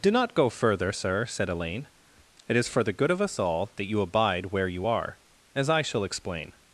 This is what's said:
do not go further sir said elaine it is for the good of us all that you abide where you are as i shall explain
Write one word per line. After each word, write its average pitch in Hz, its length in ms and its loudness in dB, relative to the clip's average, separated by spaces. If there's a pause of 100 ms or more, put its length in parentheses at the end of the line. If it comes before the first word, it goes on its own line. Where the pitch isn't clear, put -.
do 190 80 4
not 240 240 2
go 139 160 4
further 98 420 2
sir 98 340 -2
said 101 220 -4
elaine 85 400 -4 (600)
it 117 80 0
is 120 120 2
for 120 160 0
the 104 100 0
good 143 180 0
of 180 100 0
us 202 160 -2
all 90 380 -2
that 101 100 -6
you 104 160 0
abide 95 460 2
where 95 200 0
you 90 200 -4
are 107 320 -2 (360)
as 135 140 -2
i 160 140 2
shall 113 220 -2
explain 85 500 -8 (200)